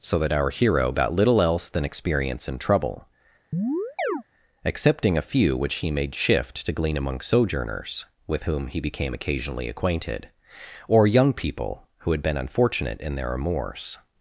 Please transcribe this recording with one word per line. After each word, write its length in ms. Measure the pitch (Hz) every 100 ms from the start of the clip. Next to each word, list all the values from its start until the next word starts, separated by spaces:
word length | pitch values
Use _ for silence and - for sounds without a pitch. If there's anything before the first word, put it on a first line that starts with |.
So 160 | - 85
that 160 | 76
our 160 | 76 69
hero 420 | - 120 73 64
got 220 | 67 58
little 280 | 87 110 117
else 260 | 82 85 -
than 160 | 85
experience 640 | 71 - 87 73 67 62 -
and 120 | 65
trouble, 480 | - 98 65 50 - _ _ _ _ 170 226 320 466 605 554 320 - _ _ _ -
excepting 500 | - 147 147 107 80
a 60 |
few 340 | - 139 90 64
which 200 | 71 -
he 160 | 82
made 240 | 73 71 -
shift 500 | - 82 - - -
to 60 |
glean 260 | 80 80 73
among 220 | 67 65
sojourners, 880 | - 117 147 69 57 50 - - - _ -
with 180 | 76
whom 220 | - 73 65
he 140 | 80
became 340 | 73 - 69
occasionally 560 | 60 - 69 64 62 60
acquainted, 640 | - 92 85 - 55 - _ _ - - - -
or 180 | 110 107
young 280 | 117 139
people, 480 | 127 73 - 52 - _ _
who 140 | -
had 100 | 78
been 160 | 78 71
unfortunate 600 | 65 - 123 - 65 53
in 120 | 78
their 200 | 69 62
amours. 640 | 64 76 80 50 - - - _ _